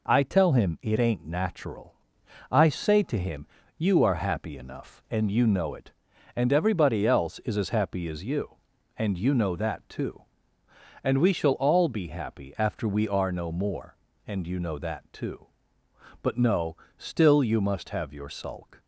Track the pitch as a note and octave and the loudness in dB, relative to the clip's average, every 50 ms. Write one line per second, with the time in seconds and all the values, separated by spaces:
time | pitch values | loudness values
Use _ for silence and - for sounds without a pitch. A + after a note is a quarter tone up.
0 | _ - A#2+ C#3 C#3+ _ - F#3+ F#3+ F3+ C3+ B2 G2+ F2+ D#2 - - A2+ G#2+ G#2+ | _ 2 2 2 2 _ 4 4 4 6 4 4 2 2 0 -2 -2 -2 0 2
1 | A#2+ A#2 A2 - - D#2+ E2+ F2 F#2 F2 - - - E2 B1+ A#1 B1 - _ _ | 2 2 0 -2 -4 -6 -4 -2 -4 -4 -6 -8 -10 -10 -10 -10 -14 -18 _ _
2 | _ _ _ _ _ _ - - - _ - C3+ D#3+ D#3+ - - - - G#3 G#3 | _ _ _ _ _ _ -20 -20 -10 _ 2 4 4 4 2 0 0 2 4 4
3 | G3+ - - G2 F2+ F#2 D2+ C#2+ D2+ _ _ _ _ _ _ _ D#3 F#3+ G3 D#3+ | 2 2 -2 -2 -2 -4 -6 -8 -10 _ _ _ _ _ _ _ 0 2 4 4
4 | A#2+ G2+ F2 D#2 E2 G2 E2+ D#2 - E2+ D2 C3 B2+ C3 C3 C3+ - - - - | 4 4 2 0 0 -2 -2 -4 -4 -10 -10 -10 -10 -12 -12 -14 -16 -18 -20 -20
5 | _ _ A#2+ A2 G#2+ G2+ G2+ A#2 B2 A2+ G2+ F#2 E2 D2+ C2+ - _ - _ _ | _ _ -2 0 0 2 2 2 4 4 2 2 0 -4 -6 -8 _ -20 _ _
6 | _ _ _ _ - - - - B2 B2 C#3 D3+ E3+ A3 G#3+ D#3+ D#3 C3+ A#2 G#2 | _ _ _ _ -20 -8 -4 -2 0 2 2 2 2 2 2 2 2 2 2 2
7 | G2+ A#2 C3 G#2+ E2+ - - - - - G#2 G#2 F#2+ - - G#2+ G2+ - - F#2 | 2 4 4 2 0 -2 -8 -8 -6 -2 -2 -2 -2 0 0 -2 -2 -2 -4 -6
8 | E2+ E2 D#2 D#2 F2+ A2+ D3 D3 G#2 - - _ _ _ _ _ _ _ _ - | -4 -4 -6 -6 -6 -6 -4 -4 -6 -8 -12 _ _ _ _ _ _ _ _ -4
9 | A2+ G#2 F#2+ F2 G2 C3 D3 B2 G#2+ G2 F2+ E2+ G#2 A2 F#2 - _ _ - - | -2 -2 -2 0 0 0 2 2 0 0 0 -2 -2 -4 -4 -6 _ _ -8 -6
10 | C#3+ A2 - - - _ _ _ _ _ _ _ _ _ _ - - - - - | -6 -6 -6 -10 -20 _ _ _ _ _ _ _ _ _ _ -20 -20 -20 -20 -6
11 | - C3+ C3+ C3+ D3+ G3 F#3 - - C#3+ B2+ - C3+ C#3+ D3 F3+ F3+ D3+ A2 A2 | -2 0 2 4 4 2 2 2 2 2 2 2 2 2 4 4 2 2 -2 -4
12 | F2+ E2 - F2+ D#2 - _ - C#2 - - - G#2+ G#2+ - - A#2+ G#2+ G2 G#2+ | -6 -6 -6 -8 -8 -10 _ -14 -16 -12 -4 -2 -2 -2 0 -2 -4 0 0 0
13 | G#2+ G2 G2+ G2 F#2+ F#2+ F2+ F2+ E2+ E2 E2 F2 G2 G#2 F2+ C2+ - - _ _ | 0 2 2 0 0 0 -2 -4 -4 -4 -4 -2 -2 -2 -4 -6 -10 -14 _ _
14 | _ _ _ _ _ - G#2 G2 E2+ E2+ F#2 F#2 F2 E2+ D#2 C#2+ D#2+ E2 D#2+ C2+ | _ _ _ _ _ -8 -6 -6 -4 -4 -4 -4 -4 -4 -4 -4 -6 -8 -8 -8
15 | _ _ - - A#2 G2+ C#2+ - - _ _ _ _ _ _ _ _ _ _ _ | _ _ -12 -8 -8 -8 -8 -10 -16 _ _ _ _ _ _ _ _ _ _ _
16 | - - - - - C3 A2+ A#2+ B2 A#2 G#2 F2+ E2 E2 D#2+ _ - _ _ _ | -20 -20 -20 -6 -6 -4 0 2 2 2 2 0 0 -4 -8 _ -20 _ _ _
17 | - - - - E3 D3+ D3 D3 C3+ A2 A2 A2 G2 G2 G2+ F#2 - - - F#2+ | -18 -8 0 4 6 6 6 6 4 2 0 0 2 0 -2 -4 -6 -8 -6 -6
18 | D#2+ C#2 D2 C#2+ C#2 C#2 - - - - A1+ - - _ - - _ | -6 -8 -10 -12 -12 -12 -12 -10 -10 -10 -10 -12 -16 _ -20 -20 _